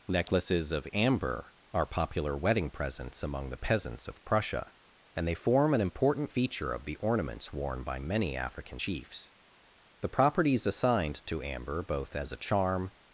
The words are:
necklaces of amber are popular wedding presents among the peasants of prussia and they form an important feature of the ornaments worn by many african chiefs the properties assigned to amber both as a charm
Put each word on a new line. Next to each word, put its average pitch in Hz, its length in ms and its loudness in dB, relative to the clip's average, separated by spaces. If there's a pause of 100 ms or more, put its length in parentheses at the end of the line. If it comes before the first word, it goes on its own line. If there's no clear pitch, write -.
necklaces 87 640 2
of 76 220 -2
amber 95 600 0 (200)
are 80 120 4
popular 73 500 -2
wedding 85 340 2
presents 65 540 -6
among 69 260 -4
the 64 140 -8
peasants 65 440 -2
of - 180 -14
prussia - 480 -2 (400)
and 85 140 0
they 85 80 0
form 143 380 4
an 120 80 4
important 135 500 0
feature 123 420 0
of 60 120 -4
the 76 140 -6
ornaments 82 540 0
worn 67 320 -4
by 65 160 -6
many 78 380 -2
african 64 420 -8
chiefs - 540 -6 (720)
the - 80 -2
properties 139 560 4
assigned 95 600 2
to 73 160 -2
amber 69 400 -4
both 69 340 -2
as 71 160 -4
a - 40 -8
charm 92 560 0 (200)